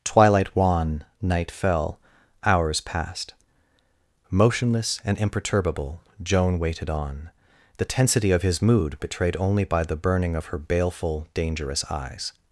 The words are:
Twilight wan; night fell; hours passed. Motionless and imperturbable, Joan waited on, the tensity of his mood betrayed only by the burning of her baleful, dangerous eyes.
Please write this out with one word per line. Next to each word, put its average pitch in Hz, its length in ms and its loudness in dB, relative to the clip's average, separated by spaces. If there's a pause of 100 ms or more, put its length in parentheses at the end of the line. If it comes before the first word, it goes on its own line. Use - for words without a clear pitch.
Twilight 104 520 4
wan; 82 480 2 (180)
night 87 300 0
fell; 82 480 -2 (460)
hours 85 360 2
passed. - 520 -8 (1000)
Motionless 113 720 2
and 101 140 -2
imperturbable, 87 800 -2 (220)
Joan 92 360 2
waited 82 300 -4
on, 73 420 -6 (460)
the - 80 -2
tensity 120 480 2
of 87 100 4
his 90 200 0
mood 101 380 2
betrayed - 380 -4
only 98 260 0
by 82 200 0
the 80 120 -4
burning 90 400 0
of 80 120 -6
her 80 100 -8
baleful, 82 760 -2
dangerous 78 560 -4
eyes. 71 440 -8 (180)